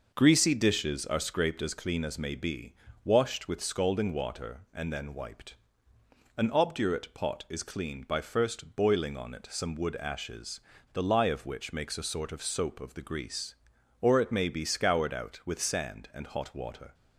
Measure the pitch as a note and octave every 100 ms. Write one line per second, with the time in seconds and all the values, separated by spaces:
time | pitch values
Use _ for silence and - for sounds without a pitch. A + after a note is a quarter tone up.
0 | _ - C#3 D#3 E3 B2+ G#2+ G2 D2+ C#2+
1 | - D#2+ - - D#2+ D#2+ D#2 - F2+ E2+
2 | D#2 D2 C#2+ C#2+ E2+ C2+ A#1 _ - -
3 | - A2+ C3 - - F2 - - F#2 G2
4 | G#2+ D2 B1 - A#1 C2 - - E2 D2
5 | C#2+ C2+ B1 A1 - - _ _ _ -
6 | _ _ _ - A2+ D3 E3+ D#3+ G2 E2+
7 | - - F2+ - - E2 - G2+ D#2+ C#2
8 | C2 D#2 - A#2 A#2 - D#2 - G#2 G2
9 | D2+ C2+ A#1+ B1 - - F2 D#2 E2+ -
10 | D2 C#2 - A#1 A1+ - _ - _ F#2+
11 | F#2 A2+ G#2+ C#2+ C2+ C2 - D#2 D2+ -
12 | - E2 D#2 D#2 - - D#2+ - C2+ -
13 | C#2 D#2 A#1 - - - _ _ _ _
14 | A#2+ C3 A#2+ G#2 F2+ D#2 D#2 - G2+ E2+
15 | D2+ C2 A1+ - - E2+ - F2+ C2+ G#1
16 | - - D2 - C#2 C#2+ A#1+ - - _
17 | _